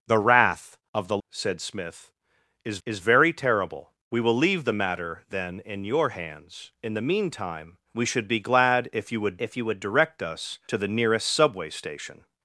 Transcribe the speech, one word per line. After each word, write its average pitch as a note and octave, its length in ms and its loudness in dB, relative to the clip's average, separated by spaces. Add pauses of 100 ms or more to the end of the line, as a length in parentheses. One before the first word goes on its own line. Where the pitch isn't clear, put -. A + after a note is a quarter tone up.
"The A2+ 120 6
wrath A2 580 4 (180)
of G2+ 120 -2
the," G2+ 100 0 (120)
Said F#2 320 -4
Smith, - 500 -10 (540)
"is G#2 220 -6
is G#2+ 140 -6
very B2 340 6
terrible. G2 600 -2 (160)
We A#2+ 100 0
will A#2 160 4
leave E3+ 300 2
the A2 100 0
matter, F2 540 -4
then, F#2 300 -6
in G2 260 -10
your C#3 240 0
hands. D#2+ 600 -14 (100)
In A2+ 100 -6
the G#2+ 160 -4
meantime, F#2+ 720 -4 (160)
we A#2+ 100 0
should A#2 240 -2
be A2+ 120 0
glad B2 520 4
if - 180 -4
you A2+ 120 -2
would G#2+ 160 -2
if A#2 160 -6
you A#2+ 120 -4
would G#2 160 -4
direct A#2+ 420 0
us - 460 -8
to A#2 100 -2
the G2 80 0
nearest A2 400 0
subway G2 440 0
station. D2 540 -12 (200)